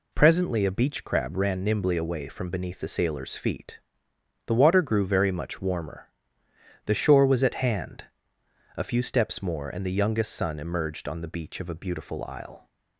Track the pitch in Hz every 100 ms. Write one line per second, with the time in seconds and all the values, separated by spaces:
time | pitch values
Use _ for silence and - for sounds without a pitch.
0 | _ - 156 165 175 113 98 95 139 -
1 | - 82 64 95 98 95 98 110 92 85
2 | 82 82 69 - 90 90 90 87 - -
3 | 85 73 67 - 113 - - - _ _
4 | _ _ _ _ - 113 147 185 156 107
5 | 95 95 98 90 - - 95 90 80 -
6 | - _ _ _ _ _ - - - 107
7 | - 139 135 127 131 - 127 101 - -
8 | - _ _ _ _ _ _ - 85 117
9 | 123 120 107 - 95 78 71 92 95 95
10 | 104 110 110 - 87 76 80 87 80 76
11 | - 82 82 85 78 - 87 80 92 82
12 | - 80 - 67 - - _ _ _